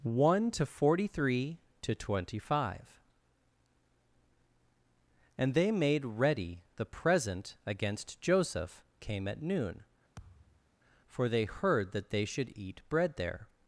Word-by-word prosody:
One 155 - +5
to 160 -9 +1
forty 165 +9 +3
three 140 +2 0 0.2
to 115 - 0
twenty 105 +7 -2
five 145 - -5 2.4
And 130 +1 +2
they 175 +8 +5
made 150 -7 +3
ready 110 - 0
the - - -4
present 115 - +1
against 105 +1 -4
Joseph 180 -2 +1 0.2
came 100 -2 -5
at 105 +9 -6
noon: 185 +1 -2 1.2
for 125 -1 -1
they 115 -2 +2
heard 105 - +1
that 100 -3 -5
they 105 -1 0
should 120 +1 -4
eat 95 -2 -11
bread 160 0 +2
there. 90 +4 -5
130 Hz, 120 wpm, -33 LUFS, 105-160 Hz, 2.4 s, One